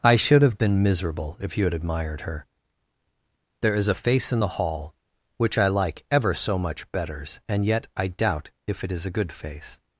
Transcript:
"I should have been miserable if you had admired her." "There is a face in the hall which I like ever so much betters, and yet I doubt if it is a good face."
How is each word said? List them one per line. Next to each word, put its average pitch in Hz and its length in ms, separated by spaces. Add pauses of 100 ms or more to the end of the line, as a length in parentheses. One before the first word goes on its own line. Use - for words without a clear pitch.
"I 120 120
should 143 260
have 127 160
been 101 240
miserable 85 580
if - 180
you 101 80
had 85 100
admired 80 480
her." 78 240 (1120)
"There 107 140
is 104 140
a 98 60
face 123 380
in 120 80
the 107 100 (100)
hall 78 360 (440)
which 117 200
I 101 100
like 98 440
ever 113 220
so 98 240
much 85 340
betters, 78 560
and 101 180
yet 110 300
I 95 120
doubt 90 420 (160)
if - 180
it 92 80
is 85 140
a 95 40
good 95 240
face." - 480 (200)